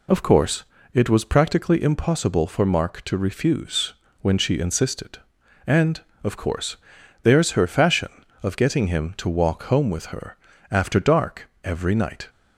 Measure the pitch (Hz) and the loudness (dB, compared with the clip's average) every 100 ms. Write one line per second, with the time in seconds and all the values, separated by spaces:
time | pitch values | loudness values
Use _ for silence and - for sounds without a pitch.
0 | - 190 - 87 73 - - _ _ 127 | 2 0 4 4 4 -6 -12 _ _ 0
1 | 120 110 - 147 156 175 - 170 147 151 | 4 2 4 2 2 -2 0 0 2 0
2 | - 165 98 90 80 - 98 87 85 - | -2 -2 0 0 -2 0 2 2 0 -6
3 | - 95 95 - 160 143 - - - - | -6 -4 -4 -2 -2 -2 -4 -6 -6 -10
4 | _ _ 98 95 - 78 87 - 131 - | _ _ 0 0 0 -2 -2 0 -2 -4
5 | - - _ _ _ _ - 156 160 160 | -14 -18 _ _ _ _ 0 2 2 -2
6 | _ _ 101 - - - - - _ - | _ _ -8 -4 -6 -6 -8 -12 _ -20
7 | - _ 117 143 170 - 90 - 165 - | -20 _ 4 4 4 0 0 2 2 0
8 | - _ _ _ 98 - 127 151 95 85 | -6 _ _ _ -8 -2 0 0 0 -2
9 | 78 - 90 85 82 80 - 131 131 80 | -4 -6 -4 0 0 -2 0 0 2 -4
10 | - - - - _ _ _ 98 92 101 | -8 -12 -14 -18 _ _ _ -2 0 0
11 | 113 160 - - - _ 95 82 90 110 | 4 2 0 -10 -20 _ -8 -4 0 0
12 | 87 - - _ _ | -2 -6 -20 _ _